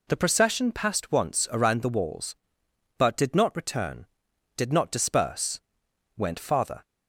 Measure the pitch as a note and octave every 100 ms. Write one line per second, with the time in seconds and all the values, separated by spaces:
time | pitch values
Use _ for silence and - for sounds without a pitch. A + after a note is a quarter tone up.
0 | _ D#3+ F3 - A3 - B3 - G#3+ -
1 | - C#3 - - - A#2 A#2 A2+ B2 A2+
2 | E2 G1+ - - _ _ _ _ _ _
3 | A#2+ - C3+ F3 E3 E3 - B2+ F2 A#1+
4 | - _ _ _ _ - B2 D#3+ - A#2+
5 | - C3 C#2+ - - - _ _ _ _
6 | _ - F#2+ E2+ - C#3+ A2 - _ _